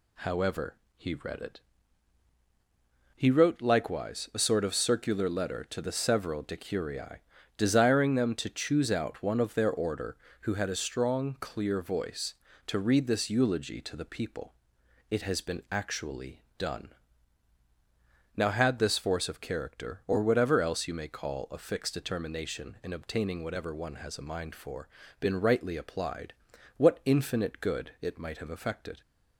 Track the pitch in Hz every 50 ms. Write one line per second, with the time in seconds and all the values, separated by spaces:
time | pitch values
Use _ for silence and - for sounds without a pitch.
0 | _ _ _ - - 90 87 90 95 95 85 82 73 - - _ _ _ _ _
1 | - 87 80 71 - - 67 - - - _ - _ _ _ _ _ _ _ _
2 | _ _ _ _ _ _ _ _ _ _ _ _ _ _ _ _ _ _ _ _
3 | _ _ _ _ - 131 131 147 165 175 - - 120 120 117 113 - - 87 73
4 | 60 53 - - - - - 107 - - 113 107 98 95 - - - - 120 117
5 | - 120 107 95 98 90 85 92 90 - 62 - - _ - - 80 90 - -
6 | - - 117 110 92 85 78 73 73 - 85 - - - 101 95 82 73 71 65
7 | 57 - - - _ _ _ - - _ _ - - 98 101 113 117 123 135 143
8 | 139 139 135 127 123 120 113 - - - _ - - - 143 147 139 113 104 85
9 | 78 58 - - - 101 110 117 120 107 - 113 110 104 - - 82 82 76 -
10 | - - - _ _ - - _ - 110 98 98 101 92 92 - - - - 123
11 | 120 120 127 131 135 139 135 - - - - 110 104 101 98 95 87 - 95 80
12 | - - - - - - - _ _ _ - - _ - - 101 98 113 131 143
13 | 135 120 113 104 - - 104 120 131 110 90 80 71 - 55 - - - - 78
14 | 80 - - - - - _ - - - _ _ _ _ _ _ _ _ _ _
15 | _ _ 110 104 - 98 92 - - - 90 - - _ 98 104 101 - - -
16 | - 76 67 64 65 65 - - _ _ _ _ 92 82 65 55 - - - _
17 | _ _ _ _ _ _ _ _ _ _ _ _ _ _ _ _ _ _ _ _
18 | _ _ _ _ _ _ _ - 107 104 101 107 127 127 131 113 110 101 - -
19 | - 101 92 90 - - 78 - - - 92 80 65 - _ - - 60 - -
20 | _ - - 107 107 110 113 120 123 127 151 117 82 82 82 - - - 82 82
21 | 78 76 - - - 71 69 67 - - - 82 - - 104 - - - - 87
22 | - - 95 87 82 80 80 80 80 - - - - - - - - 90 87 85
23 | 78 - - 117 107 95 90 85 80 80 85 92 82 82 78 76 82 80 71 73
24 | 80 76 - - 69 76 80 85 82 80 - - - 71 67 67 - _ - -
25 | - - - _ - 98 95 92 95 113 123 - - 92 85 78 - - - 95
26 | 90 78 - - 80 - - _ _ _ - - - - _ - 131 170 - -
27 | _ 135 139 143 135 - - 113 104 - - - - 98 80 64 65 - - _
28 | - 87 - 82 82 80 78 - 80 76 82 - - 110 107 - _ - - -
29 | _ _ _ _ _ _ _